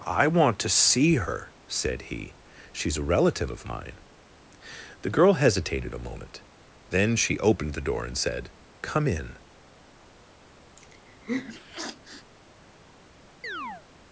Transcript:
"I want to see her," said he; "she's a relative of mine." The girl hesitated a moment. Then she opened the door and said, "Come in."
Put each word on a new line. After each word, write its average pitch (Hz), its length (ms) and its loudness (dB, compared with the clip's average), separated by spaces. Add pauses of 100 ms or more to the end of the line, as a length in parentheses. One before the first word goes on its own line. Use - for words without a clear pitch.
"I 92 220 2
want 156 320 4
to - 100 -2
see - 480 4
her," - 360 -6 (140)
said - 460 -6
he; 55 200 -10 (380)
"she's - 260 -4
a 76 60 -4
relative 85 480 2
of 55 160 -10
mine." 57 320 -10 (1040)
The - 80 -4
girl 180 240 8
hesitated 98 600 2
a 60 160 -10
moment. - 300 -14 (480)
Then 107 300 2
she - 220 0
opened 78 340 4
the 67 120 -6
door 58 200 -2
and 62 100 -8
said, 62 340 -4 (320)
"Come 151 240 -2
in." 73 340 -4 (4000)